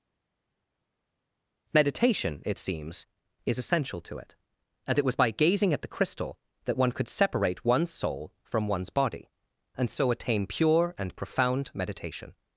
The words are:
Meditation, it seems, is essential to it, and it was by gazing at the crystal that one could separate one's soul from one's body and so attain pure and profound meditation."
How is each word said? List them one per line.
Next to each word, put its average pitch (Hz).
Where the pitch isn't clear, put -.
Meditation, 151
it 101
seems, 80
is 120
essential 131
to -
it, -
and 131
it 139
was 131
by 123
gazing 175
at -
the -
crystal -
that 113
one 127
could -
separate 98
one's 135
soul 76
from 107
one's 92
body -
and 127
so 131
attain 110
pure 160
and 95
profound 127
meditation." 92